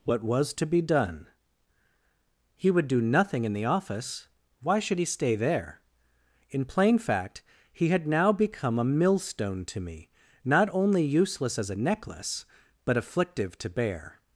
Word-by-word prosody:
What 115 -1 0
was 135 +6 0
to 165 - -1
be 170 +2 +3
done? 135 - 0 1.3
He 190 - +3
would 175 -5 +2
do 130 -2 +2
nothing 135 +3 +2
in 110 -2 -2
the 105 +2 -3
office: 125 - -3 0.3
why 185 +9 +2
should 205 -3 -2
he 175 - +1
stay 150 -9 0
there? 115 +2 -2 0.7
In 135 0 -3
plain 200 - +4
fact, 230 - -3 0.3
he 170 -2 0
had 180 -3 +1
now 165 +7 +5
become 195 - 0
a - - +1
millstone 140 - +1
to 95 - -8
me, 85 -2 -12 0.3
not 170 +11 +5
only 190 -1 +3
useless 150 - +1
as 105 -2 -4
a 100 - -5
necklace, 210 - -3 0.4
but - - +2
afflictive 170 - -2
to - - -6
bear. 95 -6 -5
145 Hz, 160 wpm, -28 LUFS, 115-185 Hz, 1.3 s, now